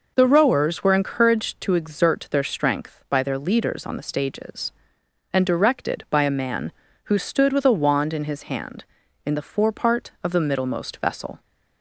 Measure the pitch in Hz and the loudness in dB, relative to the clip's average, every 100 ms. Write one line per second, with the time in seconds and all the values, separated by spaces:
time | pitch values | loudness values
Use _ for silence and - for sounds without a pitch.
0 | _ - 254 294 294 147 151 - 196 190 | _ 2 6 6 6 4 0 0 2 2
1 | 190 - 233 226 - - - 175 156 151 | 0 2 2 2 -2 -6 0 0 -2 0
2 | 170 156 - 143 139 - 139 95 - _ | 2 2 -2 -2 -2 -2 -2 -2 -8 _
3 | _ 135 135 135 147 233 139 - - - | _ -2 0 -4 0 0 0 -4 -8 -8
4 | - 143 139 - - - - _ _ _ | -6 -4 -4 -6 -16 -10 -10 _ _ _
5 | _ _ _ 190 190 170 208 262 - - | _ _ _ 0 2 2 2 0 -6 -6
6 | - 151 143 139 131 98 80 _ _ _ | 0 0 2 0 -2 -4 -6 _ _ _
7 | - 208 - - 277 269 262 196 147 143 | -2 -2 0 0 2 2 2 2 2 2
8 | 151 156 147 147 - 123 55 - - _ | 0 -4 -6 -8 -6 -8 -8 -14 -20 _
9 | _ _ - 147 - - 220 - 180 160 | _ _ -4 -4 -4 0 0 2 0 0
10 | - _ - 175 151 135 127 107 - - | -4 _ -2 0 0 -2 -2 -4 -6 -4
11 | - - - - _ _ _ _ | -4 -4 -12 -12 _ _ _ _